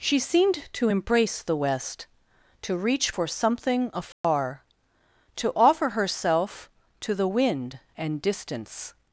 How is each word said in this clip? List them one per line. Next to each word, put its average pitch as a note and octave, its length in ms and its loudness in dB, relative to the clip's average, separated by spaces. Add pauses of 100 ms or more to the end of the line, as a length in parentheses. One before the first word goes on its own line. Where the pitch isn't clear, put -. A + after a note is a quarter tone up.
She - 140 0
seemed F4 460 2 (100)
to A#3 160 0
embrace G#3+ 560 2
the D#3+ 140 0
west, C#3 500 -2 (560)
to F#3 140 -2
reach A#3 340 0
for E3+ 180 -2
something A#3+ 680 0
afar, C#3 680 -2 (760)
to - 200 -2
offer B3 320 6
herself G3 800 0 (320)
to G#3+ 140 -2
the F#3+ 120 0
wind E3+ 520 0 (180)
and D#3 240 -4
distance. - 760 -6 (180)